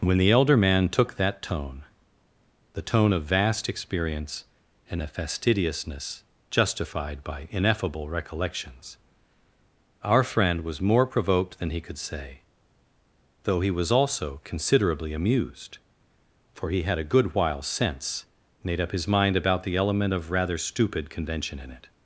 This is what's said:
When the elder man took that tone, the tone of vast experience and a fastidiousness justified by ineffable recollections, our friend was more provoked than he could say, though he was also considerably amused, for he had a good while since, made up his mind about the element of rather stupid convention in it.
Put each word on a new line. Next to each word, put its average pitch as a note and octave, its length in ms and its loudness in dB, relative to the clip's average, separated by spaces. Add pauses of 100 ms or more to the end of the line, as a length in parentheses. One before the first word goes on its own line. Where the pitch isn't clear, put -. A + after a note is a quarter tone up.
When F#2 140 4
the F#2 140 6
elder C3+ 260 6
man F#2+ 320 4
took - 280 0
that G2 260 -2
tone, C#2+ 400 -6 (880)
the F#2+ 80 -8
tone G#2+ 320 4
of E2 100 0
vast F#2+ 460 2
experience D#2+ 760 -4 (440)
and E2+ 100 -4
a D#2 60 -4
fastidiousness E2 1200 -2 (260)
justified D2+ 760 -2
by C#2+ 280 -10
ineffable F2+ 580 0
recollections, E2 880 -8 (1040)
our A2+ 220 4
friend F2 400 2
was D#2+ 180 -6
more A2 240 4
provoked F#2 540 0
than E2+ 100 -2
he E2 120 -4
could - 180 -12
say, C#2 400 -10 (1040)
though F#2 180 2
he G2 80 2
was F2 220 0
also A#2 520 0
considerably D#2+ 720 0
amused, G2+ 640 -2 (800)
for E2+ 160 -6
he F#2 100 0
had F2 160 0
a D#2 140 -4
good B2 240 4
while D#2 260 0
since, - 640 -6 (380)
made F2 180 -2
up E2+ 120 -4
his F2 140 -4
mind G2 300 2
about F#2 240 2
the F2+ 140 -4
element G2+ 400 0
of E2 160 -6
rather F2+ 260 0
stupid E2+ 540 -2
convention D#2 480 -6
in C2+ 100 -12
it. - 220 -18 (140)